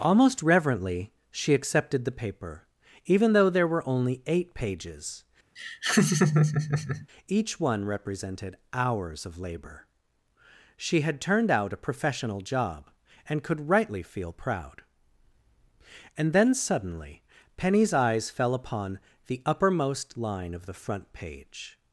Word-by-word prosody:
Almost 255 +7 +6
reverently 120 - +2 0.2
she 150 - +1
accepted 140 -1 +1
the 130 -4 -5
paper. 100 -6 -10 0.4
Even 215 +5 +5
though 200 -2 +7
there 180 -2 +4
were 165 -3 -2
only 130 0 -1
eight 175 +2 -1
pages, 80 - -8 2.0
each 210 0 -1
one 110 -10 0
represented 95 -2 -7 0.2
hours 110 -11 -2
of 85 0 -14
labor. 85 -4 -12 0.9
She 165 -3 +1
had 155 -3 -2
turned 210 +5 +2
out 100 -1 +2
a - - -10
professional 125 -7 -3
job, 95 - -4 0.4
and 150 -1 -2
could 155 -2 -4
rightly 195 - +3
feel 85 -1 -10
proud. - - -7 1.4
And 155 +1 0
then 220 +7 +6
suddenly 85 - -3 0.4
Penny's 200 +2 +3
eyes 115 -5 +2
fell 125 0 0
upon 100 -6 -6 0.3
the 125 0 -6
uppermost 150 -5 +1
line 95 -6 -6
of 85 +1 -13
the 95 - -11
front 100 0 -9
page. - - -14
125 Hz, 125 wpm, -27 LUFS, -, 2.0 s, though